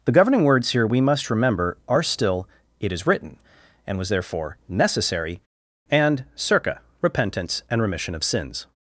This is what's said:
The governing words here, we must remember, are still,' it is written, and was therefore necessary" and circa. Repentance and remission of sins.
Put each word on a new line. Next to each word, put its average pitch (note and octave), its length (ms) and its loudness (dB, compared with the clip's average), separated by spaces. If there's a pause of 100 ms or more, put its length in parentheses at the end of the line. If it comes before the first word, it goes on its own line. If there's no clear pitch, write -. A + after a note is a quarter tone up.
The C3+ 60 4
governing G3+ 320 6
words C3+ 280 4
here, A#2 160 2
we A#2+ 140 2
must C#3 300 0
remember, G#2+ 460 0 (120)
are C3 140 2
still,' F#2+ 460 -2 (320)
it G2+ 120 -4
is E2+ 140 -6
written, E2 320 -2 (480)
and G2 120 -4
was F#2 100 -4
therefore F2+ 480 -2 (120)
necessary" F#2 760 -2 (480)
and D3 340 2 (100)
circa. - 460 -2 (220)
Repentance G#2 680 -2
and A#2 120 2
remission F#2 320 -4
of D#2+ 100 -6
sins. D#2 420 -6 (180)